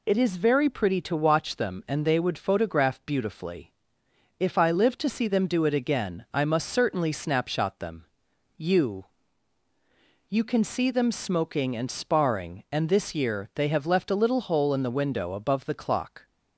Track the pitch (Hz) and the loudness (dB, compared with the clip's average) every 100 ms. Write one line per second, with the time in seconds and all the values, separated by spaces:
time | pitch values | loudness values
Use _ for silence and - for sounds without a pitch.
0 | - 202 254 180 220 262 294 - 202 185 | 0 2 2 2 2 4 2 2 0 0
1 | - 160 156 156 - - 107 92 - 143 | -2 0 4 4 0 -4 -4 -4 -4 -2
2 | 151 165 175 160 - 202 220 156 135 - | 2 2 0 -2 0 0 2 2 2 0
3 | - 143 107 - 85 87 - _ _ _ | -4 -2 -2 -8 -10 -10 -16 _ _ _
4 | _ _ _ _ 180 - 165 170 240 - | _ _ _ _ -2 2 2 4 2 2
5 | 294 - 226 190 185 170 156 143 127 135 | -6 -2 0 0 2 0 2 0 0 -2
6 | 98 87 - - 147 160 - - 240 185 | -2 -8 -6 -2 0 0 0 0 0 0
7 | 165 147 175 131 - - 98 _ 85 82 | -2 -4 0 -2 0 -2 -2 _ -12 -12
8 | _ _ _ _ _ _ 160 190 127 98 | _ _ _ _ _ _ 2 2 2 -4
9 | - _ _ _ _ _ _ _ _ _ | -14 _ _ _ _ _ _ _ _ _
10 | _ _ _ 214 226 233 208 - 254 247 | _ _ _ -2 0 0 0 0 -2 0
11 | 240 - - 175 160 156 131 113 123 - | -2 -2 -2 -2 0 -2 -2 -2 -6 -8
12 | - 160 143 104 87 92 - 151 160 202 | 0 2 2 0 -6 -12 -6 -4 0 0
13 | - 156 123 104 101 - 147 151 147 180 | 0 -2 0 -2 -6 -4 -2 -2 0 -2
14 | - 202 226 254 - 160 143 135 127 127 | 0 0 2 0 0 2 2 0 0 -2
15 | 143 113 87 101 110 135 - 147 - 104 | -2 -2 -4 -4 -2 -2 -2 -8 -2 -2
16 | - - _ _ _ | -2 -18 _ _ _